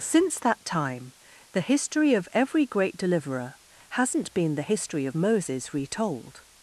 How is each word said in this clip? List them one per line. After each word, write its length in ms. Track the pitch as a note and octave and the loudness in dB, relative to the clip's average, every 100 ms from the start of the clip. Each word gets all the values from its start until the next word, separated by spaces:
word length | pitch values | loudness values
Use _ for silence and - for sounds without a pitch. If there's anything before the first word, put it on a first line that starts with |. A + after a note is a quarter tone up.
Since 380 | - D#4+ F#4 - | 4 4 4 0
that 260 | B3 - | 0 0
time 480 | - F3 C#3 B2 B2+ - - - - | -2 -2 -2 -6 -12 -18 -20 -20 -6
the 100 | F#3+ | -4
history 540 | E3+ C#4+ - D4+ D4+ | 2 0 2 2 4
of 120 | A3+ F3+ | 4 2
every 320 | G#3+ C4 D#4+ | 0 2 2
great 320 | C#4 G3+ F#3+ - | 2 2 0 0
deliverer 580 | F#3 F3 C#3 C3 B2 - - - - | 0 0 0 -6 -6 -12 -20 -20 -6
hasn't 420 | - B3+ E4 F#3+ | 0 0 0 -2
been 220 | - D#3+ | 0 0
the 80 | D3 | 0
history 420 | D3 G#3 - D#3+ | 0 -2 -2 -4
of 100 | C3+ | -2
Moses 600 | D3+ F#3+ A3+ E3 C3 - | 0 2 2 0 -6 -4
retold. 720 | D3 C#3 - A3 B2+ A#2+ - - - | -6 -4 -4 -4 -4 -10 -20 -20 -20